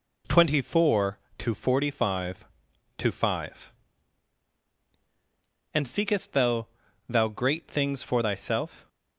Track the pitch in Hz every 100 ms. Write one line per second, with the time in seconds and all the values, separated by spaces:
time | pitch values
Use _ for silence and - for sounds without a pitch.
0 | _ _ - 160 170 147 - 170 165 110
1 | 98 - _ - - 107 - 131 147 -
2 | 107 95 90 92 - _ _ _ _ -
3 | 117 - 110 90 78 - - _ _ _
4 | _ _ _ _ _ _ _ _ _ _
5 | _ _ _ _ _ _ _ 156 147 -
6 | 208 202 - 139 123 120 110 _ _ _
7 | - 117 113 107 127 160 - 147 143 139
8 | - 123 113 98 - 117 160 - _ _
9 | _